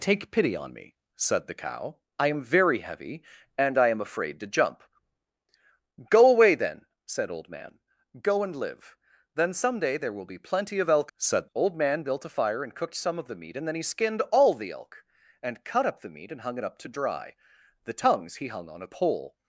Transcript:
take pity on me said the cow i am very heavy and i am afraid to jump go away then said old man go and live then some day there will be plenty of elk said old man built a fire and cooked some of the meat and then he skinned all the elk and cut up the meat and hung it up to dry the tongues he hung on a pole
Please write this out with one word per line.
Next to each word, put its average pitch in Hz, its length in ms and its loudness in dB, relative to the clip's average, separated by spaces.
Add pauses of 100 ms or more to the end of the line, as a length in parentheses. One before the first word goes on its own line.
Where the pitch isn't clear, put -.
take 202 300 0
pity 151 240 2
on 69 180 -8
me 50 220 -20 (200)
said - 300 0
the - 80 -12
cow - 460 -10 (180)
i 143 120 2
am 147 140 -4
very 147 360 4
heavy 85 440 -12 (320)
and 135 220 2
i 123 120 6
am 110 120 0
afraid 78 380 -6
to 104 80 -10
jump 104 340 0 (1300)
go 226 180 10
away 226 280 8
then 90 320 -4 (180)
said 107 240 -4
old 82 200 -10
man - 300 -16 (400)
go 202 220 0
and 190 140 -4
live 101 420 -8 (380)
then 175 180 0
some 247 260 0
day 147 180 0
there 139 140 -4
will 101 140 -8
be 90 140 -14
plenty 196 400 -4
of 175 100 0
elk 151 280 4
said - 400 0
old 170 200 0
man 151 280 0
built 135 200 -4
a 165 40 -12
fire 117 340 -2
and 123 140 -12
cooked - 180 -6
some 170 240 -4
of 165 80 -10
the 117 80 -10
meat 82 220 -12
and 147 100 -6
then 156 80 -4
he 165 80 -4
skinned 220 480 -2
all 240 240 8
the 104 160 -8
elk - 340 -14 (380)
and 123 220 -8
cut 262 220 0
up - 160 -6
the 87 120 -12
meat 76 160 -16
and 127 120 -12
hung 123 140 -6
it 120 80 -4
up - 140 -8
to - 100 -14
dry 107 460 -6 (480)
the - 160 -10
tongues 107 380 0
he 139 100 -10
hung 98 220 -10
on 80 120 -16
a 92 80 -12
pole 92 520 -4 (100)